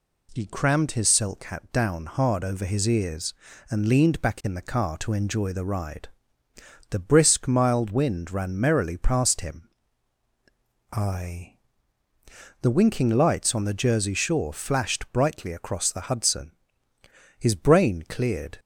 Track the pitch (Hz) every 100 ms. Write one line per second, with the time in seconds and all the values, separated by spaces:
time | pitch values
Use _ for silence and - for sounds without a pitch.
0 | _ _ _ - 101 - 139 147 156 120
1 | 101 - 101 92 - 90 - 131 113 85
2 | 80 - 131 98 95 95 95 104 104 113
3 | 92 78 - - - - - 107 107 131
4 | 165 151 120 - 104 90 - 123 92 80
5 | - 104 101 110 98 92 92 98 78 76
6 | - - _ _ _ - - - _ 101
7 | 87 151 156 - - 127 127 120 110 110
8 | 147 87 85 95 92 95 131 156 82 87
9 | - 127 127 - 78 82 _ _ _ _
10 | _ _ _ _ _ _ _ _ _ 110
11 | 101 92 87 87 85 _ _ _ _ _
12 | _ _ - - - _ 127 127 220 -
13 | 123 113 165 98 - 110 104 101 127 113
14 | 101 95 - 160 76 73 - 135 110 -
15 | - 120 147 - 92 82 - 92 - 95
16 | - 123 - - 73 _ _ _ _ _
17 | - _ - _ 120 101 - 170 151 87
18 | - - 123 85 73 -